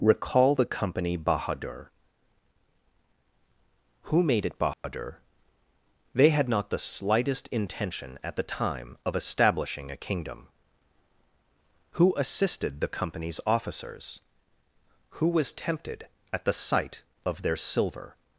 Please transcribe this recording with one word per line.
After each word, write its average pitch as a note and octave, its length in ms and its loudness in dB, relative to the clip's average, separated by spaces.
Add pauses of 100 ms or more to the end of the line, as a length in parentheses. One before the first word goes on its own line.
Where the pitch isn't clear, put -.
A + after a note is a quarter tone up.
Recall B2+ 540 6
the C3 100 4
Company F2+ 540 0
Bahadur. D2+ 720 -2 (2250)
Who F3 200 4
made A#2 220 2
it - 120 -4
Bahadur? C2 580 -4 (1000)
They C#3 140 8
had D3 180 2
not G#2+ 220 0
the F#2 80 -2
slightest A#2 720 -2
intention F#2 720 -4
at E2 140 -6
the - 120 -4
time C#2 460 -4 (100)
of F2 80 0
establishing D#2+ 800 2
a C#2 60 -8
kingdom. D#2+ 500 -6 (1400)
Who F3 240 4
assisted E2 640 -2
the E2 80 -2
Company's E2 580 -4
officers? - 760 -2 (920)
Who E3 120 2
was E3 240 2
tempted - 540 -6 (260)
at - 140 -4
the G2 80 2
sight - 500 -2 (220)
of F2 160 -2
their E2 160 0
silver? - 580 -2 (220)